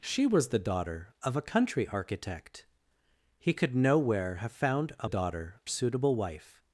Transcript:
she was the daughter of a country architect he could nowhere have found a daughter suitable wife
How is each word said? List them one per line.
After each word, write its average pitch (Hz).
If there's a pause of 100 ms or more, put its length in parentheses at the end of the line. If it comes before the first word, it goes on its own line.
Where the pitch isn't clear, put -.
she -
was 202
the -
daughter 87
of 127
a 147
country 220
architect - (720)
he -
could 135
nowhere 123
have 113
found 143
a 113
daughter 90
suitable 127
wife 85 (120)